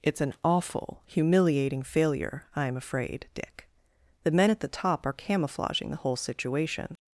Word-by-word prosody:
It's 150 0 +1
an 140 -4 0
awful, 175 +1 0
humiliating 155 -6 +3
failure, 145 -1 0
I 145 -1 0
am 125 0 -3
afraid, 130 -1 -5
Dick. - - -11 0.6
The 165 - +3
men 185 +5 +7
at 220 0 +2
the - - -4
top 180 -7 -1
are 135 - 0
camouflaging 160 -1 -1
the - - -7
whole 130 -2 0
situation. 140 +5 -3
150 Hz, 160 wpm, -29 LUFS, 135-170 Hz, 0.6 s, men